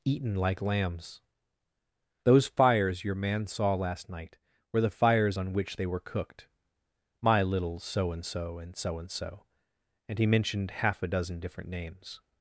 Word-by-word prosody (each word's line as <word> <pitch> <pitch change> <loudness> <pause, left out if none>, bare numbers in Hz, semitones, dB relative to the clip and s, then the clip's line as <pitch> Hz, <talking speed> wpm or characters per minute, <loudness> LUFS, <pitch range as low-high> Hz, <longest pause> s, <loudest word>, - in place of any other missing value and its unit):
Eaten 135 -6 -1
like 95 +1 0
lambs. 95 -4 -3 1.0
Those 130 +2 +8
fires 105 -9 +4
your 100 - -2
man 100 +2 -2
saw 100 0 0
last 90 0 -5
night 85 -3 -12 0.4
were 115 - +3
the 115 - +3
fires 110 -2 +4
on 95 0 -4
which 100 0 -3
they 95 - -3
were 90 0 -4
cooked, - - -8 0.7
my 110 -4 +5
little 90 -3 -2
so 95 -4 -2
and 85 +1 -9
so 85 -2 -6
and 85 +2 -14
so 85 -4 -4
and 85 +3 -12
so," - - -8 0.6
and 105 - -7
he 110 - +4
mentioned 105 -3 +2
half 105 0 -1
a 90 - -2
dozen 90 -1 -3
different 90 0 -10
names. 90 +2 -10
95 Hz, 170 wpm, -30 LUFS, 90-105 Hz, 1.0 s, Those